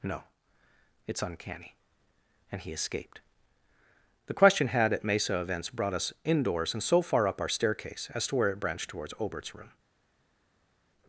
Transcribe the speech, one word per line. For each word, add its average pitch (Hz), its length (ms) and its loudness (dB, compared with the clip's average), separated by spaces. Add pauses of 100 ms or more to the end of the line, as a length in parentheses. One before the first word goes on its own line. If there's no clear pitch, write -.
"No. 90 200 -4 (800)
It's - 160 -4
uncanny." 85 540 -8 (760)
And 98 100 -6
he 85 100 -8
escaped. - 500 -6 (1040)
The - 60 -4
question 180 340 8
had 110 260 2
at - 100 -2
mesa 104 360 0
events 87 300 -4
brought 101 240 -2
us - 200 -4 (100)
indoors 101 500 0
and 113 80 -4
so 175 200 4
far 123 260 2
up - 140 -2
our 82 80 -2
staircase - 640 -2
as 120 140 -2
to - 80 -2
where 113 140 4
it 98 100 -4
branched 82 300 -4
towards 78 300 -8
Obert's 87 340 -4
room. - 200 -16 (1400)